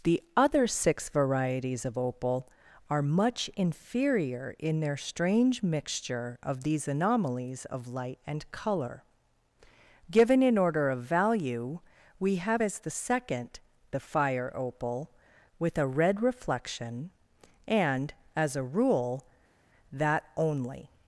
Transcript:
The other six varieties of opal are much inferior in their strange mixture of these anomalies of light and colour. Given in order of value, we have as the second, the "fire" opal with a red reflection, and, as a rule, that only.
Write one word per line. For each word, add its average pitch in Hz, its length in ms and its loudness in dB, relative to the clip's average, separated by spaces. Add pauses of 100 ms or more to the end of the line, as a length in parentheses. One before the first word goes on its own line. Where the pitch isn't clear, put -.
The 170 180 4 (140)
other 277 300 6
six - 440 0
varieties 131 760 0
of 123 120 -4
opal 127 520 -2 (400)
are 147 140 0
much 190 520 0
inferior 175 1000 -2
in 156 220 0
their 143 180 -2
strange 233 640 2
mixture 123 800 -4
of 131 220 -6
these 151 240 0
anomalies 139 800 -2
of 123 220 -10
light 127 380 -8
and 147 260 -8
colour. 170 520 -4 (1040)
Given 233 320 6
in 254 160 6
order 156 320 4
of 127 140 -2
value, 160 760 0 (400)
we 196 180 0
have 226 260 -2
as 208 180 -2
the - 120 -8
second, 139 680 -4 (320)
the 139 100 -4
"fire" 131 540 -2
opal 123 560 -6 (480)
with 165 180 -2
a 147 100 2
red 170 360 2
reflection, 131 880 -4 (560)
and, 151 480 0 (220)
as 151 180 0
a 139 80 -2
rule, 135 640 0 (640)
that 151 320 0 (140)
only. 139 560 -2 (140)